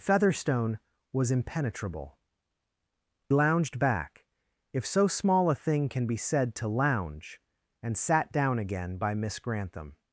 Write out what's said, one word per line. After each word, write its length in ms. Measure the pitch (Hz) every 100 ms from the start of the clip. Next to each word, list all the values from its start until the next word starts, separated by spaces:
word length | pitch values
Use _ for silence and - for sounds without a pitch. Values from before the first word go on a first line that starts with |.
Featherstone 760 | - 196 196 - - 123 113 110 _ _ _
was 160 | 131 120
impenetrable. 880 | 127 - 165 131 - 101 78 69 _ _ _ _ _ _ _ _ _ _ _ _
Lounged 480 | 139 151 170 160 120
back, 460 | 139 101 71 _ _ _ _ _ _
if 140 | 131 -
so 220 | 196 202
small 420 | - 196 185 175
a 60 | 139
thing 340 | - 151 143
can 160 | 131 117
be 100 | 113
said 400 | - 147 123 -
to 140 | 107
lounge, 720 | 113 143 117 82 76 - - _ _ _ _
and 160 | 113 110
sat 340 | - 160 -
down 260 | 147 139 120
again 380 | 98 95 90 92
by 180 | 107
Miss 260 | 104 107 -
Grantham. 580 | - 107 95 - 76 73 _